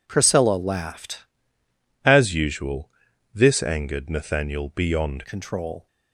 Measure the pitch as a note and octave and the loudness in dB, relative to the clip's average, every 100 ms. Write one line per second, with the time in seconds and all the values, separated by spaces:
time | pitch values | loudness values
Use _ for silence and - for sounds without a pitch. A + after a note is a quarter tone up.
0 | _ D3+ C3+ D3 A#2+ F#2 F#2 F#2 E2 - | _ 0 4 4 4 2 -2 -4 -6 -12
1 | - - _ _ _ _ _ _ _ _ | -16 -16 _ _ _ _ _ _ _ _
2 | C3+ C#3+ A2+ E2+ D2+ - C#2 C2+ - _ | 6 6 6 0 -2 -4 -6 -8 -10 _
3 | _ _ _ G#2 C3 - B1+ D#2 C#2+ C#2 | _ _ _ 4 4 4 -2 -4 -4 -8
4 | C2+ D#2 - D#2 D2 D2 C#2+ - F2 D#2+ | -6 -8 -4 -6 -4 -6 -6 -4 -2 0
5 | D#2 C2+ - G2+ - F#2+ E2 E2+ _ _ | -2 -6 -10 -12 -8 -8 -8 -12 _ _
6 | _ | _